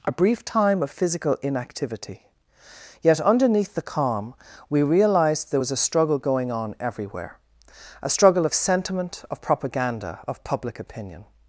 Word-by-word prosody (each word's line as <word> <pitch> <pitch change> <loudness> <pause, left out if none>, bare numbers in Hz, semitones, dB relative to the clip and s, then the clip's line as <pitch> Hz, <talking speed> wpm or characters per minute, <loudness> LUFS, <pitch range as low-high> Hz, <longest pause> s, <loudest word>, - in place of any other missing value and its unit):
A - - 0
brief 205 +7 +1
time 200 -4 +2
of 140 - -2
physical 170 -5 -1
inactivity. 125 -4 -6 0.8
Yet 160 -1 +5
underneath 210 0 +3
the 165 - -4
calm, 120 -7 -3 0.4
we 145 0 +2
realized 160 -3 +3
there 140 -2 +1
was 130 0 -2
a 135 - -3
struggle 155 0 +2
going 130 -2 -1
on 110 -2 -5
everywhere; 105 -4 -8 0.6
a - - -4
struggle 185 -4 +6
of 155 - 0
sentiment, 185 -1 -1
of - - -8
propaganda, 125 - -3
of - - -8
public - - -6
opinion. 95 -7 -13
150 Hz, 145 wpm, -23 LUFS, 125-180 Hz, 0.8 s, struggle